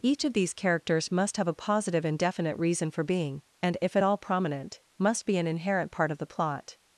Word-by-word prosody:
Each 280 +5 +3
of 290 - 0
these 190 -7 +2
characters 170 -3 +1
must 190 +4 +1
have 200 -3 0
a 170 - +2
positive 200 -3 0
and 155 -1 -1
definite 175 -3 0
reason 165 -1 +1
for 165 - -2
being, 150 -5 -2 0.2
and, 180 0 +1
if 180 +2 0
at 195 - +6
all 195 +1 +4
prominent, 180 -9 -3 0.2
must 215 +4 +2
be 205 -3 +2
an 170 -1 +1
inherent 170 +3 -1
part 160 -3 +1
of 150 - -5
the 155 - -6
plot. 155 -5 -4
175 Hz, 225 wpm, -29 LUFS, 160-195 Hz, 0.2 s, at